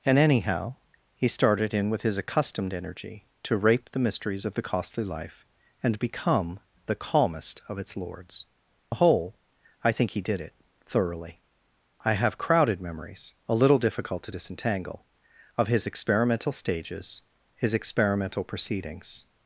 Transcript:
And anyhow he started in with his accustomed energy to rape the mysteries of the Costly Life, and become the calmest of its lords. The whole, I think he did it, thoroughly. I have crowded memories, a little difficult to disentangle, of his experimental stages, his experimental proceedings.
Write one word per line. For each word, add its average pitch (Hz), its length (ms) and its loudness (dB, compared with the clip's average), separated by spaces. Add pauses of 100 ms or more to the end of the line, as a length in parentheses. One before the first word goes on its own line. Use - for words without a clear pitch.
And 135 120 4
anyhow 113 580 2 (400)
he 127 120 0
started 107 460 2
in 104 180 0
with 110 100 -2
his 107 160 0
accustomed 98 560 -2
energy 90 540 -10 (160)
to - 120 0
rape 110 360 4
the 135 80 -2
mysteries 104 460 -2
of 104 100 -4
the 117 80 0
Costly - 400 -2
Life, 87 420 -8 (380)
and 110 160 0
become 104 600 0 (280)
the 107 80 -2
calmest 87 720 0
of 98 100 -6
its - 180 -6
lords. 90 520 -8 (420)
The - 120 -4
whole, 104 340 4 (480)
I 117 80 4
think 117 200 0
he 104 100 -2
did 95 180 -2
it, 80 140 -12 (320)
thoroughly. 85 560 -2 (640)
I 110 80 2
have 104 240 0
crowded 139 420 2
memories, 87 540 -10 (160)
a 110 60 2
little 135 240 6
difficult 98 460 -2
to - 60 -10
disentangle, 92 760 -4 (520)
of 113 120 2
his 117 180 2
experimental 117 640 2
stages, - 680 -4 (340)
his 110 180 2
experimental 101 680 2
proceedings. - 840 -4 (200)